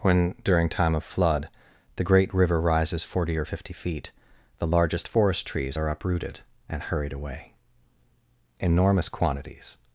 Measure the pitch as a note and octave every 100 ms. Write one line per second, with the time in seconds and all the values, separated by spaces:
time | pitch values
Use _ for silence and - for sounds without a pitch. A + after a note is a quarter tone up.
0 | F#2+ F2+ F2 - - F2 E2+ - E2 D#2+
1 | - - F2 D2+ D2+ _ _ _ _ -
2 | F2 F#2+ F#2+ F#2 F2 E2 E2+ D#2+ D#2+ E2+
3 | - F#2 E2+ D#2+ D2+ E2 - - F#2 D#2
4 | - _ _ - _ _ E2 E2+ E2+ F2
5 | - A#2 G#2 E2 - D#2 C2+ D2+ D#2 D2+
6 | F#2 F2 - - - _ - D2+ - D#2+
7 | C#2+ C#2 C#2+ B1+ - _ _ _ _ _
8 | _ _ _ _ _ _ F2+ F2 F#2+ G2
9 | - - D#2+ C#2 C#2+ - - - _